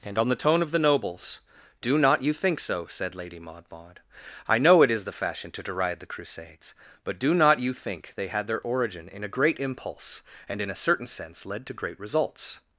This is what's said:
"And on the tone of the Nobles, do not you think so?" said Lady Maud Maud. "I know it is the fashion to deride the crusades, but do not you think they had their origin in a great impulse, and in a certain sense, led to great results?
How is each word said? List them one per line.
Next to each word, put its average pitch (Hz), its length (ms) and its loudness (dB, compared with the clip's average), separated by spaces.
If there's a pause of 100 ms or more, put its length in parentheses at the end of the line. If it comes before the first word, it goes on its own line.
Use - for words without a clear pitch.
"And 101 140 -4
on 117 120 2
the 127 60 4
tone 160 260 2
of 156 100 -2
the 165 80 2
Nobles, 123 600 0 (380)
do 131 180 0
not 143 260 4
you 147 100 2
think 180 260 0
so?" 87 280 -4
said 92 260 -6
Lady 90 260 -10
Maud 85 300 -14
Maud. 85 320 -18 (460)
"I 113 100 4
know 160 240 8
it 127 100 8
is 110 120 0
the 95 80 -6
fashion 90 400 -6
to 98 120 -10
deride 90 360 -2
the 90 60 -12
crusades, - 680 -12 (300)
but 98 160 -6
do 156 160 2
not 151 260 6
you 127 140 -2
think 92 420 -8
they 98 120 -4
had 104 200 -4
their 113 140 -2
origin 107 480 -2
in 98 140 -10
a 101 120 -8
great 147 240 2
impulse, - 600 -8 (260)
and 101 140 -6
in 98 80 -4
a 92 120 -6
certain 143 260 0
sense, 82 360 -10
led 104 220 -8
to - 80 -10
great 85 260 -8
results? 120 600 -4 (180)